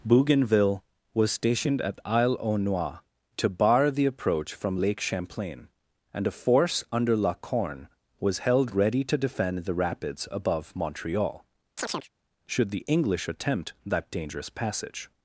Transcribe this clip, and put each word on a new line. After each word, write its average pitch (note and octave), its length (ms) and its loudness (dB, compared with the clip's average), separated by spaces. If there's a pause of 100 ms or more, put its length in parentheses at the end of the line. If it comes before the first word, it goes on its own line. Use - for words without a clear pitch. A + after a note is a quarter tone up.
Bougainville A2+ 800 4 (300)
was A2 180 2
stationed B2 480 0
at F#2+ 240 -4
Isle A#2+ 360 2
aux G#2+ 180 0
Noix F2+ 440 -2 (360)
to A2 120 0
bar A#2 420 4
the C#3 160 0
approach E2 480 -2
from F#2+ 260 -2
Lake G2+ 220 0
Champlain, F#2 680 -6 (460)
and G2+ 120 -2
a G2 60 2
force C#3 580 2
under A#2 280 2
La F#2+ 160 2
Corne D2+ 560 -6 (280)
was G2 220 -2
held B2 340 2
ready G#2+ 300 2
to C#3+ 140 0
defend F#2 480 -2
the F#2 80 -2
rapids E2+ 580 -4
above F2 420 -2
Montreal, F2 680 -4 (1040)
should G#2+ 240 0
the G2+ 180 -6
English C3+ 400 0
attempt F#2 420 -4 (140)
that F#2+ 260 -2
dangerous D2 380 -6
passage. - 600 -8 (140)